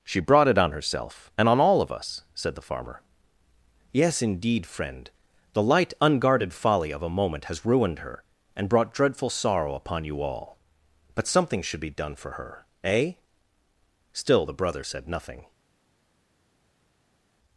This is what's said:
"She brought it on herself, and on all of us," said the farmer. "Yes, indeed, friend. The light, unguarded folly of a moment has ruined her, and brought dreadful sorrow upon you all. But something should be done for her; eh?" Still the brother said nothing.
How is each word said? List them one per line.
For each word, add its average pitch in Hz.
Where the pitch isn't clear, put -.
"She -
brought 139
it 113
on 87
herself, 73
and 110
on 120
all 170
of 87
us," -
said -
the -
farmer. 60
"Yes, 135
indeed, 107
friend. 65
The 107
light, 160
unguarded 131
folly 87
of 73
a 85
moment 85
has 82
ruined 110
her, 64
and 98
brought 113
dreadful 139
sorrow 85
upon 80
you 73
all. 67
But -
something 131
should -
be 78
done 76
for -
her; -
eh?" 120
Still 107
the 73
brother 73
said 65
nothing. 78